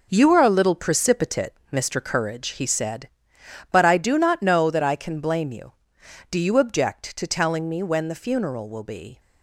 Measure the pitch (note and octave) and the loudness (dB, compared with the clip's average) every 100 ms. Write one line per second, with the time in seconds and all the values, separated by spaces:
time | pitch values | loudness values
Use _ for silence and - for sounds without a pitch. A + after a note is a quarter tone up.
0 | _ F#3+ D4 F4 B3+ F#3+ F#3 F3 - D#3 | _ 4 6 6 6 4 2 0 -2 0
1 | - A#3+ D#3+ - - _ _ C3+ - C3 | 2 0 0 -4 -8 _ _ -4 -2 -6
2 | - C3 G#2+ A#2+ - - C3+ - A2 A2+ | -4 -4 -4 -8 -12 -8 -4 -4 -4 -8
3 | - _ _ _ - - - F#3 F3 F3+ | -14 _ _ _ -20 -20 0 4 6 4
4 | E3+ D4+ E4 E4 G3 F3 D#3+ D#3+ C#3+ D3 | 2 2 2 2 2 2 2 2 0 -2
5 | - D#3 D#3 E3 D3 A2+ - _ _ _ | -6 -6 -4 -2 -4 -8 -16 _ _ _
6 | - - - F3 F3 A#3+ A#3+ D#3+ A#2+ - | -20 -20 -6 -2 2 2 2 0 -2 -4
7 | - - E3+ - E3 D#3+ E3 E3 F#3+ D#3+ | -16 -10 -8 -2 -2 -2 -4 -6 -2 -2
8 | D#3+ D#3+ A#3+ C4 F3+ B2 G#2+ A2 G#2+ G2+ | -2 -8 -4 -4 -4 -6 -8 -10 -10 -12
9 | G2+ B2+ _ _ | -12 -20 _ _